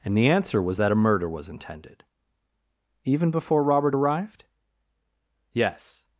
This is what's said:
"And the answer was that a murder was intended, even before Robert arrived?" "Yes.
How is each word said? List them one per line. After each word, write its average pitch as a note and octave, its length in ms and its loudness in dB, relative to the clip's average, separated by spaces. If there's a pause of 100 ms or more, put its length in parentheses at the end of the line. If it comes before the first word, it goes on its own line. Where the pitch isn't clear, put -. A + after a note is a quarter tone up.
"And G2+ 140 0
the A#2 120 4
answer E3+ 320 0
was F#2 180 -4
that G#2 160 2
a G#2+ 40 2
murder G#2 320 2
was D#2+ 200 -10
intended, - 560 -18 (960)
even D#3 300 0
before D#3 320 0
Robert C#3+ 320 2
arrived?" D3 500 -2 (1080)
"Yes. - 520 -4 (160)